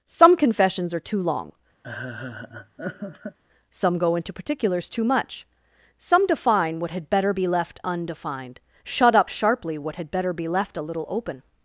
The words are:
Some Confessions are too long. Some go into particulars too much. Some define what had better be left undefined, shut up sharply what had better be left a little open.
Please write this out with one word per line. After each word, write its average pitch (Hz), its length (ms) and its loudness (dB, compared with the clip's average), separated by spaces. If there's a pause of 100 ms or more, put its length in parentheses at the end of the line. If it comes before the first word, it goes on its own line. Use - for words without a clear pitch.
Some 349 300 8
Confessions 190 580 2
are 170 60 -4
too 202 220 -4
long. 131 300 -2 (2250)
Some 175 280 2
go 170 160 2
into 170 180 -4
particulars 185 560 -2
too 226 160 -2
much. - 420 -2 (500)
Some 370 300 2
define 196 520 2
what 165 120 -4
had 165 180 -8
better 196 240 2
be 185 160 -2
left 175 360 -2
undefined, 160 760 -6 (240)
shut 240 320 4
up 196 140 6
sharply 170 500 -2
what 147 180 -6
had 160 160 -10
better 180 220 -2
be 165 140 -6
left 185 300 -2
a 156 40 -6
little 160 260 -6
open. 165 360 -6 (220)